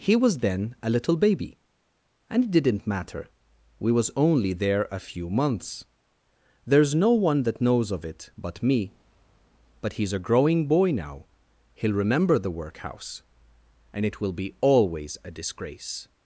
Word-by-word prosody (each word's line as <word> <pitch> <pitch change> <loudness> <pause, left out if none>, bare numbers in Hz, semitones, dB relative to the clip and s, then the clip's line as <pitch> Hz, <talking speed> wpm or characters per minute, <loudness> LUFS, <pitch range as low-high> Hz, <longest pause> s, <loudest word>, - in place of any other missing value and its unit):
He 205 - +4
was 235 - +3
then 105 +2 -2
a 115 - -4
little 120 +8 +1
baby 205 +3 +1 0.7
and 245 +2 +2
it - - -6
didn't 130 - +2
matter; 95 -4 -6 0.5
we 115 - +1
was 120 -1 +2
only 140 - +3
there 100 +2 0
a 95 - -7
few 90 -2 -10
months. 120 - -2 0.8
There's 145 +3 +5
no 200 +9 +4
one 165 - +3
that 115 0 -3
knows 120 -3 +2
of 90 -5 -5
it 80 -1 -12
but 90 +3 -11
me. 120 -6 +1 0.9
But - - -5
he's 105 -3 -3
a 100 - -1
growing 135 - +3
boy 175 +6 +4
now, 75 - -6 0.5
he'll 110 +7 -1
remember 130 - +2
the 95 - -5
workhouse, 80 -3 -10 0.7
and 105 - -4
it 105 +1 -3
will 100 -3 -3
be 95 +2 -7
always 90 - +2
a - - -13
disgrace." - - -8
115 Hz, 160 wpm, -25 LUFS, 95-150 Hz, 0.9 s, There's